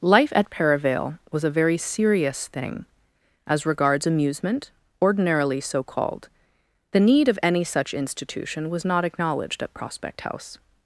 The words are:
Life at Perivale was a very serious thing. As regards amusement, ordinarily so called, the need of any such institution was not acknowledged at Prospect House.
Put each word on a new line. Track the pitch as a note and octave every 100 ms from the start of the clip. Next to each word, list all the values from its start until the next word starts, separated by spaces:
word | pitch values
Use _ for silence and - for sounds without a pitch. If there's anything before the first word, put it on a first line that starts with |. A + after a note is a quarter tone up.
Life | F3+ G#3 D4
at | - G#3
Perivale | - D#3 D3 C#3+ B2+ C#3 D3+ _
was | D#3
a | D#3
very | D#3 D#3+ E3
serious | - - G#3+ G3+ C#3 - -
thing. | C3+ B2+ - - _ _ _ _ _
As | - D3+ D#3+
regards | D3+ C#3+ C#3+ E3+
amusement, | D#3+ C#3+ C#3+ F3+ C4 - _ _ _
ordinarily | F#3+ G3+ F3+ D#3 C#3 C3+
so | - C#3
called, | - - - - - _ _ _ _ _ _
the | G3+
need | G#3 C#4 C4+
of | G3
any | F3 F3
such | E3+ D3+ -
institution | C#3+ C3+ - - - - - D#3
was | E3+
not | F#3 F3+
acknowledged | F3 - E3 C3+ F2 -
at | -
Prospect | - - - - -
House. | - - - - _ _